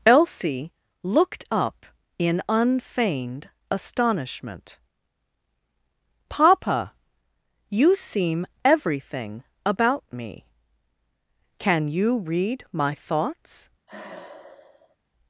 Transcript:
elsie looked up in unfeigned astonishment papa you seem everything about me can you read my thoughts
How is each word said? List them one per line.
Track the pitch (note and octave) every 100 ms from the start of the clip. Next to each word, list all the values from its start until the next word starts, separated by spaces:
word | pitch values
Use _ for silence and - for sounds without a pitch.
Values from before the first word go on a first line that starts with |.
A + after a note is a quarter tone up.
elsie | A3 C4 E4+ - E3+ C3 D#3 _ _ _
looked | F3+ A#3+ F#4 - -
up | G#3 A#2 - - _ _ -
in | E3+ F3 -
unfeigned | A3 A#3+ B3+ - - A3 C#3 B2 C3 - _ _
astonishment | F#3+ - - A#3+ G3 B2+ - A#2+ F#2+ - - _ _ _ _ _ _ _ _ _ _ _ _ _ _ _
papa | - D#4 F#4+ G#3+ C3 G2+ _ _ _ _ _ _ _ _
you | G#3 D4+
seem | F#4+ - G#3+ F3 D#3+ F3+ _
everything | C4 D#4 F3 C#3+ - C#3 G#2+ A2 - _
about | G3 G3+ A#3 C#4+ _
me | B2 A2+ - _ _ _ _ _ _ _ _ _ _ _ _
can | G#3 E3 D3+
you | D#3+ G#3+ B3
read | D#3+ E3+ G3 B3+ -
my | E3 C#3+
thoughts | D3 - D3+ G3+ E4 - - - _ _ - - - - - - - - _ _ _ _ _